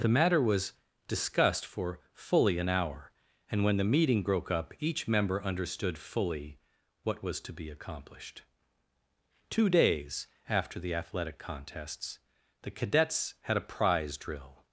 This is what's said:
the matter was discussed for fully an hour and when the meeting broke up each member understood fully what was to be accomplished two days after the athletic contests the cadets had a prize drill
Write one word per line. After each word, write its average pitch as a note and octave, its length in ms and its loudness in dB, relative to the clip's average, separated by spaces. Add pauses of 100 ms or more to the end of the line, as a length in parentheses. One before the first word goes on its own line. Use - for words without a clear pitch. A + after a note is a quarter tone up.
the - 60 2
matter D3+ 340 6
was G#2 320 2 (340)
discussed A2 560 2
for F2+ 360 -6 (120)
fully A2 460 2
an F2 100 0
hour E2+ 440 -2 (400)
and G#2 120 2
when G2+ 140 4
the G2 60 2
meeting A#2+ 400 2
broke F#2 260 0
up E2 300 -2
each - 280 -4
member G2+ 360 0
understood F2+ 520 -4
fully D#2 640 -4 (460)
what G#2+ 180 -4
was F2+ 200 -4
to - 120 -12
be D#2 160 -10
accomplished - 720 -14 (1080)
two A3 180 4
days F2+ 560 4 (240)
after G2 300 0
the E2+ 160 -2
athletic E2+ 420 -4
contests - 800 -10 (460)
the - 80 -8
cadets D3+ 680 0
had G#2+ 160 0
a G2+ 40 2
prize D#2+ 560 0
drill C#2 560 -10